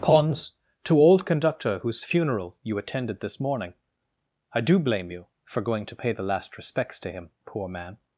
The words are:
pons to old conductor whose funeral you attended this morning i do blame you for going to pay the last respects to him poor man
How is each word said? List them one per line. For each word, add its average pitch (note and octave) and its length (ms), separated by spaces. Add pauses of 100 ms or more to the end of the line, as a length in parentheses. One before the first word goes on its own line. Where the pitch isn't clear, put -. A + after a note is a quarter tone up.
pons D#3 540 (280)
to D#3 160
old F3+ 260
conductor D3+ 540
whose A2+ 240
funeral B2 640
you G#2+ 160
attended A2 420
this G#2 200
morning B2+ 340 (800)
i A#2+ 60
do E3 180
blame G#2 320
you F2+ 160 (180)
for - 160
going G#2+ 260
to - 80
pay A#2+ 180
the F#2+ 100
last F#2+ 340
respects - 440
to F#2 100
him F2 200 (140)
poor F#2+ 240
man F2+ 300 (180)